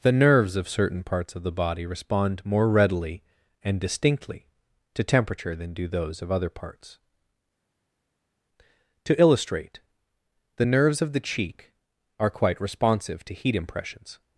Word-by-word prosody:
The 125 - +5
nerves 130 -7 +6
of 95 -2 -3
certain 95 -4 -1
parts 90 -1 -5
of 90 - -10
the 90 - -3
body 85 -1 -3
respond 95 +2 -3
more 105 +2 +2
readily 95 -5 +2 0.4
and 100 -1 -2
distinctly 140 +10 -1 0.5
to - - 0
temperature 85 -1 0
than 85 0 -11
do 90 +1 -5
those 85 -1 -5
of 85 - -8
other 90 -2 -1
parts. - - -16 2.1
To - - +3
illustrate, 155 - +4 0.8
the 120 - +2
nerves 145 +5 +4
of 155 -3 -1
the 140 - 0
cheek 105 -9 -6 0.5
are - - +2
quite - - 0
responsive 100 +1 -1
to - - -12
heat - - -1
impressions. - - -8
95 Hz, 140 wpm, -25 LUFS, 90-120 Hz, 2.1 s, nerves